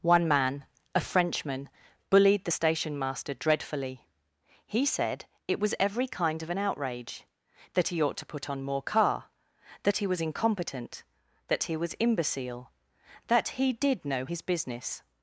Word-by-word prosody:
One 170 Hz, 0 st, +6 dB
man, 140 Hz, -2 st, +2 dB, 0.3 s
a -, -, +6 dB
Frenchman, 140 Hz, -6 st, 0 dB, 0.4 s
bullied 200 Hz, 0 st, +7 dB
the 170 Hz, -, +1 dB
station 160 Hz, -2 st, +1 dB
master 135 Hz, +1 st, -3 dB
dreadfully. 135 Hz, -, -1 dB, 0.6 s
He 235 Hz, +6 st, +1 dB
said 285 Hz, -, 0 dB, 0.2 s
it -, -, +1 dB
was 210 Hz, 0 st, +1 dB
every 215 Hz, +6 st, +2 dB
kind 160 Hz, -8 st, -1 dB
of 165 Hz, -, -8 dB
an 180 Hz, -, -1 dB
outrage; 135 Hz, -11 st, -3 dB, 0.5 s
that 180 Hz, -2 st, +3 dB
he 170 Hz, -3 st, 0 dB
ought 145 Hz, -, 0 dB
to -, -, -6 dB
put 150 Hz, -2 st, -7 dB
on 135 Hz, -1 st, -4 dB
more 140 Hz, 0 st, -2 dB
car; 220 Hz, 0 st, +2 dB, 0.5 s
that 205 Hz, -1 st, +3 dB
he 205 Hz, -, 0 dB
was 185 Hz, -2 st, 0 dB
incompetent; 165 Hz, -, -2 dB, 0.4 s
that -, -, +1 dB
he 160 Hz, -1 st, -3 dB
was 170 Hz, 0 st, -3 dB
imbecile; 135 Hz, -, 0 dB, 0.6 s
that 235 Hz, 0 st, +4 dB
he 260 Hz, 0 st, +2 dB
did 265 Hz, -, 0 dB
know 130 Hz, -2 st, -2 dB
his 170 Hz, +4 st, -5 dB
business. 130 Hz, -9 st, -3 dB
160 Hz, 160 wpm, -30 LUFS, 140-200 Hz, 0.6 s, bullied